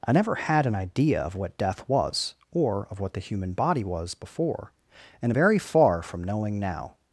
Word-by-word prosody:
I - - +2
never 210 +7 +4
had 155 -3 +2
an 120 - +1
idea 100 +10 +1
of 85 - -6
what 95 -1 -7
death - - -2
was, - - +1 0.2
or 100 +1 0
of 105 - -12
what 95 -1 -5
the - - -6
human 95 -2 -6
body 135 - +1
was 90 -2 -6
before, - - -5 0.5
and 120 - +1
very 195 - +6
far 155 - +5
from 85 +1 -9
knowing 105 +2 -3
now. 95 -6 -6
100 Hz, 195 wpm, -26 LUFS, 90-140 Hz, 0.5 s, very